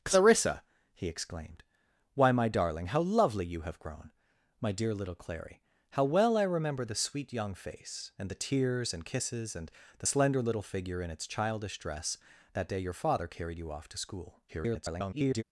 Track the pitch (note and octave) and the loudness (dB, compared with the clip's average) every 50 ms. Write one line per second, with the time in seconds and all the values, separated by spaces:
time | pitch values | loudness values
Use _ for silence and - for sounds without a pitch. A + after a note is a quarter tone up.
0 | _ - - F#3+ F#3+ A3 A3+ - - E2 C#2+ - _ _ _ _ _ _ _ - | _ 6 6 8 10 10 8 8 4 0 0 -2 _ _ _ _ _ _ _ -6
1 | F#2+ E2+ E2 - - - F#2 E2 D#2 - E2 - - _ _ _ _ _ _ _ | -6 -4 -4 -6 -8 -8 -8 -10 -10 -12 -16 -20 -20 _ _ _ _ _ _ _
2 | _ _ _ C3+ C3 B2+ B2 B2 A#2 A2+ A2 G#2+ F2 E2+ D#2 E2 F2 F2+ A#2 D3+ | _ _ _ 6 6 6 8 6 4 4 4 4 2 2 2 -2 -4 0 0 0
3 | E3+ F#3 G#3+ A#3 G#3+ D3+ G#2+ G2+ F2 E2+ E2+ E2 D2+ E2+ D#2 _ - D#2+ D2+ - | 2 4 4 4 4 4 2 -2 -4 -2 -4 -6 -6 -6 -10 _ -10 -10 -10 -10
4 | - D#2+ _ _ _ _ _ _ _ _ _ _ B2 A2 G2 G2 A2+ A2+ G#2+ G2 | -16 -18 _ _ _ _ _ _ _ _ _ _ -4 -2 0 0 0 0 0 -2
5 | G2+ F2+ E2+ - - - E2+ E2 - - - _ _ _ _ _ _ _ - C#3 | -4 -6 -6 -10 -8 -8 -8 -8 -8 -12 -16 _ _ _ _ _ _ _ 0 2
6 | C#3 C#3 D3+ F#3+ A3 A#3 A3+ G#3+ G3+ F#3+ F3 E3 D#3 D3+ C#3+ B2+ B2 A2 A2 - | 2 4 6 4 4 6 4 4 2 2 2 0 0 0 0 -2 -4 -4 -2 -2
7 | - - - C#3+ C3+ - - A#2 G#2+ G2+ F#2 - - D2+ - - - - - - | -2 -2 -2 -6 -8 -4 -4 -4 -4 -4 -6 -8 -10 -12 -12 -12 -14 -12 -10 -10
8 | - - _ - G2 F2+ F#2+ - - - C#3 C3+ C3 B2+ B2 B2 A#2+ - - E2+ | -12 -12 _ -8 -8 -8 -6 -6 -2 0 2 2 2 2 0 0 -2 -4 -4 -6
9 | - - - B2+ - - B2 A#2 A2+ G#2+ - E2+ E2 D#2 - - - - - _ | -8 -4 -4 -4 -4 -2 -4 -6 -6 -6 -8 -8 -10 -10 -12 -20 -20 -20 -14 _
10 | - - - C#3+ C#3 C#3 C3+ C3+ A#2 A2+ A2 G#2+ F#2+ - - G2 F2+ F2+ F2+ F2+ | -4 0 4 4 4 4 4 2 2 2 0 0 -2 -4 -6 -4 -4 -2 -4 -4
11 | F2 E2+ D#2+ - - - - - G#2+ A2 A2 G#2+ G#2+ F#2+ - - - - D2 D2+ | -4 -4 -6 -8 -10 -8 -4 -2 -2 -2 -2 -4 -6 -8 -8 -8 -8 -8 -8 -6
12 | - - - - - - - - - _ _ G2+ F2+ - G#2 F#2+ F#2 F2+ F2 - | -6 -6 -8 -8 -12 -20 -20 -20 -20 _ _ -4 -4 -2 -2 -4 -2 -4 -6 -2
13 | - D#3+ C#3 G#2 E2+ E2 - - E2+ E2 E2 E2+ E2 D#2 D2+ D2+ - - - - | 0 0 0 0 -2 -6 -6 -6 -6 -6 -6 -6 -8 -8 -8 -10 -12 -12 -10 -10
14 | - - - F#2 D#2+ - - _ _ _ - D#2+ D#2 A#2 A2+ A2 - E2 E2 F2 | -10 -8 -8 -10 -10 -12 -16 _ _ _ -8 -4 -2 -2 -2 -2 -4 -6 -4 -2
15 | G2 G2 F#2+ C#3 C#3 C3+ B2+ A2+ A2 _ | -4 -4 -2 0 0 0 0 0 -2 _